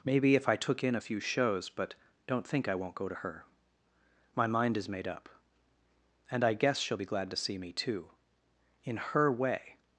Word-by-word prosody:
Maybe 135 0 +6
if 135 -1 +2
I - - +7
took 140 -2 -1
in 125 -2 +3
a 110 - -2
few 105 0 -4
shows - - +1
but - - -5 0.3
don't 125 -2 -1
think 140 -8 -1
I 95 - +2
won't 90 -1 -5
go 95 - -4
to 95 - -7
her. - - -8 0.9
My 120 -2 +3
mind 115 0 +2
is 100 -1 -3
made 95 -2 -6
up. - - -7 1.0
And 125 0 0
I 115 -2 +6
guess 140 +6 +3
she'll - - 0
be 100 -2 -4
glad 95 -1 -3
to 90 - -7
see 100 -2 -1
me, 90 -1 -9
too. - - -3 0.7
In - - -5
her 150 -1 +4
way. 130 +1 -1
115 Hz, 205 wpm, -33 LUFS, 95-130 Hz, 1.0 s, I